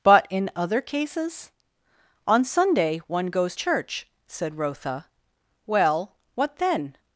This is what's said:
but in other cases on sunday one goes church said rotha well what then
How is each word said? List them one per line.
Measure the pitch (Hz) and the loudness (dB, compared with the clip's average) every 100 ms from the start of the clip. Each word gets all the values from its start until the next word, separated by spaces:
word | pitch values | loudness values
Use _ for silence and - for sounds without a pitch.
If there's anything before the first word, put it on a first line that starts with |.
but | 196 202 - | 8 6 6
in | 190 190 | -4 -4
other | - 175 226 | -4 -2 -2
cases | 269 285 294 339 330 - - _ _ _ _ _ _ _ - | -2 -6 -4 -6 -6 -10 -20 _ _ _ _ _ _ _ 0
on | 226 | 2
sunday | 254 - 392 269 160 160 | 2 0 2 2 0 -2
one | - 175 180 | -4 -4 -2
goes | 185 180 | -2 -2
church | - - 269 - - - _ _ | -4 -2 -2 -2 -12 -14 _ _
said | - 160 156 | -8 -6 -4
rotha | 147 139 139 131 - _ _ _ _ _ | -6 -4 -8 -8 -10 _ _ _ _ _
well | - 208 165 156 196 _ _ | -2 2 2 0 -6 _ _
what | - 294 - | -6 -6 -2
then | 370 233 143 _ _ | -2 -2 -6 _ _